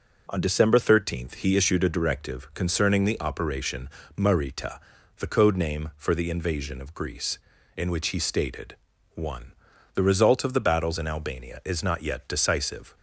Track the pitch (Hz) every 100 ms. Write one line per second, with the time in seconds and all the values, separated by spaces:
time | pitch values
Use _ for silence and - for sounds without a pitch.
0 | _ _ - 98 90 - 110 123 - 107
1 | 101 71 62 - 95 98 - 92 90 85
2 | 82 67 - 65 - - 90 - 101 101
3 | 98 110 78 73 80 67 64 64 65 -
4 | - - 101 87 69 - - - - -
5 | _ _ - - 107 95 80 76 78 -
6 | - 82 85 85 82 76 69 65 69 -
7 | 76 58 - - _ _ _ - 87 85
8 | - - - 90 69 - - - _ _
9 | _ - 78 62 58 - _ _ _ -
10 | 95 95 110 127 131 127 98 82 82 82
11 | 78 78 73 64 62 - - 82 95 82
12 | 76 64 - 71 - 85 - 60 - _